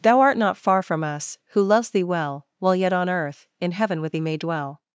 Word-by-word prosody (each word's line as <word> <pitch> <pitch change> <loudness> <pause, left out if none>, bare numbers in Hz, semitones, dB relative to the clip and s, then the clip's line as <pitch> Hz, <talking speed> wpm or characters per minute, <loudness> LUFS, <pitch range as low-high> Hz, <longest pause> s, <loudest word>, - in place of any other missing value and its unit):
Thou 230 +3 +7
art 270 -1 +6
not 205 -4 +2
far 190 -1 +3
from 165 -4 -3
us: 150 -1 -6
who 205 - +4
loves 215 +3 +3
Thee 195 -3 +1
well, 150 -5 -3
While 185 -1 +3
yet 185 0 +1
on 180 0 +1
earth, 155 -6 -4
in 175 0 -2
heaven 185 -2 -1
with 160 0 -6
Thee 160 - -3
may 160 0 -2
dwell. 150 -3 -5
180 Hz, 240 wpm, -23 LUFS, 155-195 Hz, -, Thou